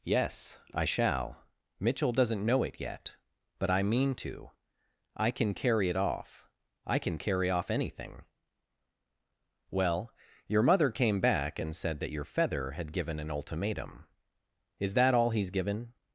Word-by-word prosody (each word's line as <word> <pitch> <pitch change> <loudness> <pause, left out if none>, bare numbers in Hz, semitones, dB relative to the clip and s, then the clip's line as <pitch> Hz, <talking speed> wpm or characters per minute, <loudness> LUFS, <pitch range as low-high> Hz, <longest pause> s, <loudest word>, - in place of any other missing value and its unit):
'Yes, - - +1 0.2
I - - 0
shall; 65 -2 0 0.4
Mitchell - - +2
doesn't 115 -4 +2
know 125 +3 +4
it - - -6
yet, - - -7 0.4
but 95 - 0
I 95 +1 +3
mean 130 +6 +2
to. - - -7 0.6
I 110 +2 +2
can 115 -4 0
carry 110 -4 +2
it 90 - -1
off. 100 +1 -3 0.4
I - - +1
can 85 - -3
carry 95 -1 0
off 90 -2 0
anything.' - - -4 1.4
'Well, 95 +3 0 0.4
your 105 +1 +3
mother 160 -2 +6
came 110 -4 +2
back 75 -5 +2
and 80 0 -3
said 80 -2 +1
that - - -4
your 75 -2 -5
feather 65 -1 -1
had 75 +1 -7
given 80 -3 -3
an 75 +1 -6
ultimatum.' 75 0 -5 0.7
'Is 100 0 -1
that 130 +1 +6
all 120 -1 +5
he's 105 -5 -1
given?' 100 +5 -3
100 Hz, 150 wpm, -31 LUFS, 85-115 Hz, 1.4 s, mother